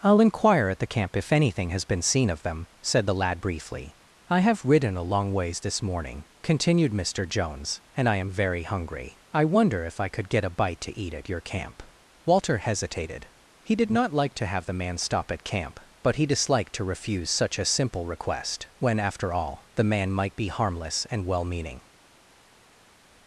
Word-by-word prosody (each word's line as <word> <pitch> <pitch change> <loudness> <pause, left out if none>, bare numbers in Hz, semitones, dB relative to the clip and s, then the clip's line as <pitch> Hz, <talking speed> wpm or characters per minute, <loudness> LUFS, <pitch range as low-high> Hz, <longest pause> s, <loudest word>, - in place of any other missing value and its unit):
"I'll 205 +2 +8
inquire 215 - +6
at 95 - -3
the - - -2
camp 105 -6 -2
if 100 +7 -3
anything 130 - +3
has 95 0 -2
been 95 -2 -1
seen 125 +5 +4
of 80 - -6
them," 85 0 -6
said 130 -5 +3
the 100 -1 +1
lad 90 -2 -1
briefly. 90 -5 -7 0.3
"I 180 - +4
have 215 +1 +4
ridden 135 -6 +5
a 90 - -4
long 100 +2 0
ways 85 -3 -2
this 100 +2 -2
morning," 80 - -5 0.2
continued 165 -2 +3
Mister 95 -1 -1
Jones, 80 -6 -3 0.2
"and 130 - +2
I 115 - +4
am 95 0 -3
very 90 -3 0
hungry. 80 -8 -7
I 150 - +4
wonder 180 - +4
if 85 0 -9
I 100 - 0
could 100 0 -7
get 105 -2 +2
a - - -2
bite 90 -1 -1
to - - -8
eat - - -7
at - - -11
your - - -5
camp." - - -8 0.4
Walter 180 +4 +4
hesitated. - - -4 0.3
He 220 - +1
did 230 -1 +2
not 240 +2 +3
like 140 -2 +1
to 120 - -3
have 90 -3 -4
the 90 -2 -4
man 90 -1 -4
stop - - -1
at - - -9
camp, - - -5 0.2
but 125 - +3
he 155 +3 +3
disliked 140 -6 +2
to 100 - -3
refuse 95 -2 -4
such - - +2
a - - -1
simple 110 -11 +2
request, 85 -1 -4
when, 115 -4 +2
after 100 -2 -2
all, 80 -6 -4
the 120 - +3
man 100 -3 +1
might 95 0 -2
be 110 - -2
harmless 85 -4 -2
and 105 -6 -3
well 90 -1 -1
meaning. 85 -7 -7
100 Hz, 200 wpm, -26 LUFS, 90-130 Hz, 0.4 s, I'll